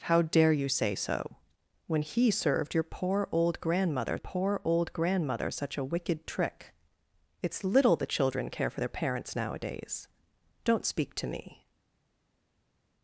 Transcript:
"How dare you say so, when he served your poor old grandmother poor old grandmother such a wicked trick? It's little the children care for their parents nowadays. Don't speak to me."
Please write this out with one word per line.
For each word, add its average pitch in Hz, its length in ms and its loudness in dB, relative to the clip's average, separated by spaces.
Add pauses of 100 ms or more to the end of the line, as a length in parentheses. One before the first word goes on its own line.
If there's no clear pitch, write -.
"How 170 180 4
dare 160 300 6
you 143 140 0
say 107 280 0
so, - 420 -4 (480)
when 156 160 0
he 233 300 2
served 151 420 0
your 160 100 2
poor 190 480 -2
old 170 280 2
grandmother 160 580 0
poor 190 480 -2
old 170 280 0
grandmother 165 580 0
such - 300 -6
a 135 60 -2
wicked 165 420 -4
trick? - 480 -6 (680)
It's - 220 -6
little 214 320 6
the 143 100 -2
children 123 460 0
care 123 180 -2
for - 120 -6
their 123 100 -2
parents - 440 -4
nowadays. - 760 -8 (560)
Don't 226 200 2
speak - 300 -2
to - 120 -4
me." - 380 -10 (1400)